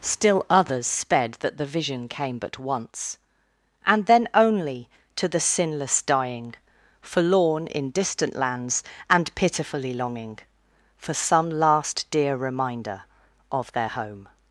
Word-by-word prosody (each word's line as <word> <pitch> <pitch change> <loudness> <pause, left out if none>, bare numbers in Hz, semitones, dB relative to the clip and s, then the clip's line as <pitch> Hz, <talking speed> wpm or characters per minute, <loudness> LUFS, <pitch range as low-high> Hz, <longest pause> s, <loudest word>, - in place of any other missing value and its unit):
Still 200 -3 +3
others 135 -10 +4
sped 115 -2 +1
that - - -3
the 150 - -3
vision 140 -5 -4
came 130 -1 -6
but 100 - -9
once, 130 -3 -6 0.7
and 200 0 +4
then 235 0 +7
only 180 - +3 0.3
to 185 - 0
the 175 -1 -1
sinless 155 -6 +2
dying 125 -4 -2 0.5
forlorn 170 -3 +2
in 140 -4 -5
distant 170 -4 -1
lands 125 -1 -1 0.3
and 175 -4 +4
pitifully 150 -7 -2
longing 120 -3 -7 0.6
for - - -7
some 165 0 +3
last 155 -1 +2
dear 145 -3 +1
reminder 125 -6 -5 0.5
of - - -4
their 115 -2 -2
home. 105 -2 -9
140 Hz, 130 wpm, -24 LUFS, 125-165 Hz, 0.7 s, then